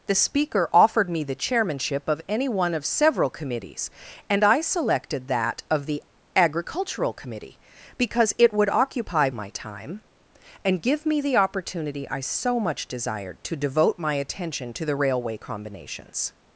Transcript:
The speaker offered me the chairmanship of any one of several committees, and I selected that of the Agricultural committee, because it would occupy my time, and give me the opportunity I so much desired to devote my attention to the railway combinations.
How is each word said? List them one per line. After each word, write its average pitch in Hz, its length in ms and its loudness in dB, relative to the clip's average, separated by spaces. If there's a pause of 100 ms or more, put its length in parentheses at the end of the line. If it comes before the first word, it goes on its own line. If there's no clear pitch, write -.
The 196 80 0
speaker 269 580 0
offered 190 360 6
me 170 140 -2
the 135 120 -4
chairmanship 160 720 -2
of 151 180 0
any 247 220 0
one 185 240 0
of 151 120 -4
several 185 440 2
committees, 117 600 -6 (400)
and 202 140 4
I 226 180 6
selected 151 640 0
that 117 420 0
of 147 160 2
the 147 180 -2 (300)
Agricultural 170 800 0
committee, - 460 -12 (400)
because 233 400 2
it 233 160 6
would 208 160 4
occupy 190 600 2
my 107 200 -8
time, 113 500 -10 (640)
and 190 160 2
give 285 240 0
me 302 160 2
the 269 160 0
opportunity 160 720 -2
I 139 120 -4
so 247 380 -2
much 185 280 -2
desired 107 560 -6
to - 120 -6
devote 143 440 2
my 151 160 -2
attention 139 580 -6
to 160 120 -6
the 147 100 0
railway 127 440 0
combinations. - 1000 -10 (220)